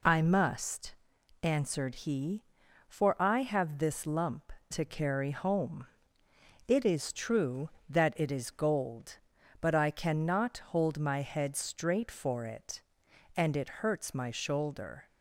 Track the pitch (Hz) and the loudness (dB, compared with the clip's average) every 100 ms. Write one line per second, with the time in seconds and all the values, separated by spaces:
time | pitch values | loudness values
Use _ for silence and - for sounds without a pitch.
0 | 175 160 160 190 156 110 - - - - | 4 6 6 6 4 0 -8 -8 -12 -16
1 | _ _ _ - 170 151 139 - 131 - | _ _ _ -4 0 0 0 -2 -4 -4
2 | - 139 147 208 _ _ _ - _ - | -4 -2 -2 -6 _ _ _ -20 _ 2
3 | 202 - 190 240 262 202 170 143 156 - | 2 4 2 2 2 0 0 0 0 0
4 | 151 156 165 147 - - _ - 151 - | -2 0 -2 -4 -10 -18 _ -6 -4 -2
5 | 147 139 139 139 185 196 143 160 127 _ | 0 0 -2 -2 0 0 0 -6 -12 _
6 | _ _ _ _ - - - 269 220 160 | _ _ _ _ -20 -20 2 4 4 0
7 | - - - 233 139 127 151 - - 151 | -2 -8 0 2 2 -2 -8 -12 0 4
8 | 160 - 151 139 120 - 151 151 127 117 | 4 2 -2 -2 -6 -2 2 2 -2 -8
9 | - - _ _ - - 165 156 151 - | -16 -20 _ _ -20 -2 2 4 2 0
10 | 170 156 160 190 240 - - 170 160 147 | 0 2 2 2 0 -4 -2 2 2 2
11 | 151 139 139 151 143 139 - - 165 190 | 0 0 -2 -2 -2 -2 -8 -4 0 0
12 | 233 - 139 123 113 110 - - _ _ | -2 -4 -4 -2 -6 -10 -12 -14 _ _
13 | _ - - - 160 143 127 - 220 196 | _ -20 -8 0 0 0 -4 -2 -2 -2
14 | - 135 123 - - 143 151 139 90 60 | -4 -6 -6 -6 -2 -2 -2 -6 -10 -12
15 | - _ | -18 _